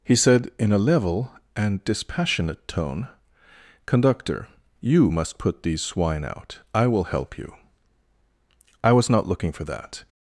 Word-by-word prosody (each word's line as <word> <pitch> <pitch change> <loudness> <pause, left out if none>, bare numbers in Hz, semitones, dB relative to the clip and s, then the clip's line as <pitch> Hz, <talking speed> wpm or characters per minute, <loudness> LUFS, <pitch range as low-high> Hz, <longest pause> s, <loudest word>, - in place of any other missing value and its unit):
He 125 - +4
said, 125 0 +5
in 110 -3 +1
a 105 - +5
level 110 - +1 0.2
and 105 -3 -2
dispassionate 110 - -2
tone: - - -5 0.8
'Conductor, 130 0 +1 0.3
you 155 - +4
must 80 0 -3
put - - -3
these 80 -2 -2
swine 80 -4 -2
out. 70 - -11
I 110 +2 +4
will 105 -7 +1
help - - -5
you.' - - -13 1.3
I 115 - +6
was 120 0 +5
not 110 -6 +3
looking 90 -2 -3
for - - -10
that. - - -11
110 Hz, 145 wpm, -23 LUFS, 85-125 Hz, 1.3 s, I